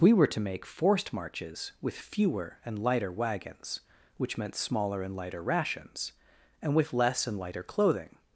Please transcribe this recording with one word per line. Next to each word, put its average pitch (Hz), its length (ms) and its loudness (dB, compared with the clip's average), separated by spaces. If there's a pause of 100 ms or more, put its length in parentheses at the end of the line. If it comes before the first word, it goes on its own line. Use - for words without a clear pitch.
We 202 120 10
were 180 140 8
to - 120 -4
make 98 260 -4
forced - 480 0
marches 85 680 -8
with 131 140 -2
fewer 131 720 -2
and 110 140 -4
lighter 110 320 0
wagons, 101 720 -6 (360)
which - 180 -2
meant 107 200 -4
smaller 101 480 -2
and 95 120 -6
lighter 90 280 -6
rations, - 720 -4 (460)
and 147 160 0
with 151 160 4
less 123 360 2
and 107 100 -4
lighter 90 240 -6
clothing. 120 560 2 (180)